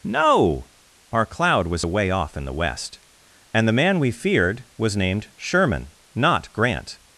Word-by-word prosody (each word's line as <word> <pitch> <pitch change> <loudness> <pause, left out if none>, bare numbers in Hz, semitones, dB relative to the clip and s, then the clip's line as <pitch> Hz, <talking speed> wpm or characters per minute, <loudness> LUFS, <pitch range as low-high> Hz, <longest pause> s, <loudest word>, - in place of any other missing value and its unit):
No! - - +3 0.4
our 115 -1 +2
cloud 165 - +1
was 85 0 -3
away 95 +3 0
off 85 -6 -3
in 70 - -7
the 65 - -9
West, 80 -1 -5 0.5
and 110 0 +3
the 110 - +3
man 175 +10 +4
we 130 -5 +1
feared 120 - 0
was 110 -2 -1
named 100 +2 -2
Sherman, 65 +2 0 0.3
not - - +1
Grant. - - -2
105 Hz, 160 wpm, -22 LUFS, 85-115 Hz, 0.5 s, man